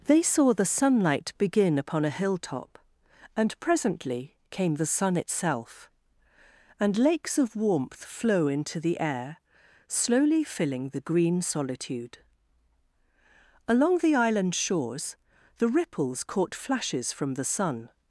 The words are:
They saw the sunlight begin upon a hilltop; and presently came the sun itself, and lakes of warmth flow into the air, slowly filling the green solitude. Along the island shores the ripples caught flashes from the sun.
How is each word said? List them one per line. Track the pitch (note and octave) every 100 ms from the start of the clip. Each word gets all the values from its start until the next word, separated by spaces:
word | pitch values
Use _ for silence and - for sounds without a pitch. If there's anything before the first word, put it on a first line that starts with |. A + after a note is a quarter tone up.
They | - D#4
saw | E4+ - C4+
the | G#3+
sunlight | F#3+ - C#4 B3+ F3 C#3 - -
begin | G3+ G#3+ F#3+ C#3+
upon | - D#3
a | D3+
hilltop; | C3+ G3 F#3 - C3 - - _ _ _ _ - -
and | A3 -
presently | - E4+ A#3 E3+ - B2 C3+ _ _
came | - F3+
the | D3 D#3
sun | - G3
itself, | F3 - - E3+ B2 A#2 - - _ _ _ _ _ - _ _ _
and | G#3 G3+
lakes | C#4 E4 - -
of | B3+
warmth | G#3 G#3+ E3 B2+ -
flow | - - A#3 F#3+ D3
into | C#3 D3+ E3+
the | D#3+ -
air, | D#3+ B2+ B2+ D#3+ _ _ _ _ _
slowly | - - B3 D4+ D#4+
filling | D4+ - D#3 B2+ C3+
the | C#3
green | - E3+ E3+ F3+
solitude. | F3 D#3+ C3+ B2+ - B2 A#2+ - _ _ _ _ _ _ _ _ _ _ _ _ _ _ -
Along | A#3+ D#4 F4+
the | E4
island | C#4+ A3+ A3 F#3
shores | F3 - F3+ A#2+ C3 - - _ _ _ _
the | A#3
ripples | C#4+ E4+ - C3 B2+
caught | - G3+ F3
flashes | - - C4 - C#3 A#2+
from | - C#3
the | C3
sun. | B2+ - F3+ A#2+ A#2 _ _